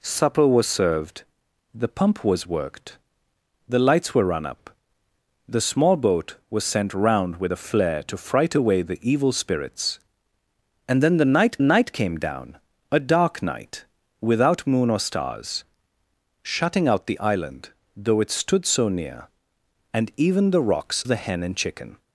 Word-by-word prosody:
Supper 150 -1 +3
was 120 -4 +4
served, 80 -2 -1 0.5
the 115 +1 -2
pump 195 - 0
was 90 -5 0
worked, - - -8 0.7
the 125 - +1
lights 140 +7 +3
were - - +4
run 80 -4 -3
up, - - -14 0.8
the 115 - -2
small 160 - +4
boat 85 - -1
was 105 -1 -3
sent 100 -2 -1
round 95 -4 +1
with 90 -1 -2
a 90 - -2
flare 80 -2 -1
to - - -9
fright - - 0
away 95 -1 +3
the 90 +1 -6
evil 135 0 +1
spirits, - - -3 0.9
and 130 +2 +2
then 165 +3 +5
the 150 - +4
night 215 - +3
night 220 - +4
came 100 - -3
down 80 - -8 0.3
a 150 - +3
dark 165 +2 +1
night, 85 -9 -8 0.4
without 120 +10 +2
moon 125 -3 +2
or 105 -2 0
stars, - - -5 0.8
shutting - - 0
out - - 0
the - - -4
island, 90 -11 -3 0.2
though 110 +2 +1
it - - -4
stood 190 -2 0
so 130 -11 +3
near, 90 -4 -7 0.6
and 110 -1 -2
even 190 +5 +2
the 180 -3 +3
rocks - - -1
the - - +1
Hen 90 -2 -5
and 90 +2 -6
Chicken. - - -5
115 Hz, 155 wpm, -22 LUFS, 95-150 Hz, 0.9 s, then